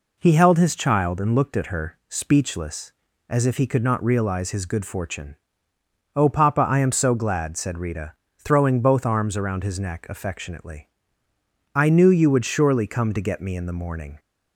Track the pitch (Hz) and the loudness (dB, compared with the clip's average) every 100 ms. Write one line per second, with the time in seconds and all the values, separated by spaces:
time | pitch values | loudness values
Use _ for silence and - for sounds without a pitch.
0 | _ _ 175 156 180 170 175 - 139 104 | _ _ 2 6 6 6 2 0 0 2
1 | 87 90 101 120 143 107 - 85 80 _ | 0 -2 0 0 0 -4 -4 -6 -8 _
2 | _ - - 143 131 - 78 - - _ | _ -12 2 2 2 -6 -8 -10 -16 _
3 | _ _ _ 120 123 120 127 127 123 123 | _ _ _ -2 0 0 0 0 0 -2
4 | 110 123 107 92 92 104 90 110 95 98 | 0 0 0 -2 -4 -6 -4 -6 -4 -8
5 | 85 - 71 73 _ _ _ _ _ _ | -8 -10 -14 -18 _ _ _ _ _ _
6 | _ 143 147 147 147 143 131 135 131 - | _ 0 2 4 2 2 0 2 0 0
7 | 131 117 110 90 80 80 95 85 87 80 | 0 0 -2 -4 -4 -8 -8 -6 -8 -8
8 | 76 _ _ _ - 147 139 127 127 135 | -10 _ _ _ 0 2 4 2 2 2
9 | 123 110 107 104 98 95 101 92 95 82 | 2 -2 -2 -4 -4 -4 -4 -6 -6 -8
10 | - 101 101 - - 85 85 76 - _ | -12 -10 -10 -10 -12 -14 -14 -16 -18 _
11 | _ _ _ _ _ _ _ 139 151 165 | _ _ _ _ _ _ _ 0 4 6
12 | 185 180 156 135 117 - 147 131 104 - | 6 6 4 4 0 2 2 2 0 -2
13 | 110 104 98 87 95 90 87 87 85 82 | -2 -2 -4 -4 -6 -6 -6 -6 -6 -8
14 | 73 73 _ _ _ | -10 -16 _ _ _